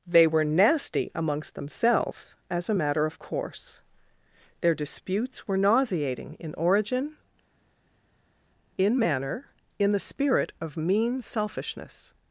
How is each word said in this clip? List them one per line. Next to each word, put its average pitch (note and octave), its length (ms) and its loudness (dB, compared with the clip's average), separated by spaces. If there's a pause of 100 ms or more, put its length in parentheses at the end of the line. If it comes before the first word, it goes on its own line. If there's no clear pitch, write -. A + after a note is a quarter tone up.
They E3+ 200 8
were D#3 160 2
nasty E3 680 2
amongst D3+ 420 -4
themselves - 800 -2 (140)
as F3 200 -4
a G#3+ 40 2
matter D3+ 320 0
of D#3 140 -4
course; - 640 -8 (800)
their E3+ 140 4
disputes F#3+ 720 -4
were F#3+ 100 0
nauseating E3+ 840 0
in - 160 -8
origin, G#3+ 600 0 (1600)
in A3 240 2
manner, D3+ 480 0 (320)
in G3+ 140 4
the G3+ 60 2
spirit F#3+ 640 0
of D#3 160 -6
mean A3 460 0
selfishness. - 920 -6 (180)